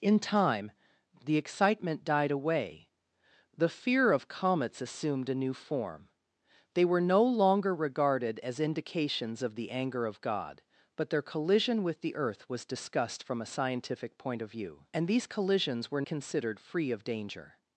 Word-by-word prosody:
In 210 +1 +6
time, 180 - +2 0.5
the 155 +1 +3
excitement 185 0 +1
died 145 -2 +2
away. 140 - -1 0.7
The 165 +2 +3
fear 255 +7 +4
of - - +2
comets 185 -7 0
assumed 130 +1 -3
a 135 - 0
new 130 0 -1
form. - - -6 0.6
They 175 0 +6
were 175 0 +4
no 185 +4 +6
longer 200 -5 +5
regarded 135 -6 +1
as 125 +3 -7
indications 150 -6 -2
of 120 -3 -2
the 115 0 -7
anger 130 -2 -2
of 105 - -9
God, - - -5 0.3
but 155 - -3
their 150 -2 +2
collision 205 - +2
with 165 -3 -3
the 165 - -4
earth 150 - -4
was 125 -2 -6
discussed - - -3
from 120 -3 -4
a 110 - -9
scientific 125 -3 -4
point 125 -4 -5
of 110 - -7
view, 100 -10 -10
and 160 +1 -1
these 235 +5 +2
collisions 185 - 0
were 145 -1 -1
considered 125 - -4
free 165 -7 -3
of 110 -4 -4
danger. 110 -4 -7
145 Hz, 160 wpm, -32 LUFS, 125-180 Hz, 0.7 s, In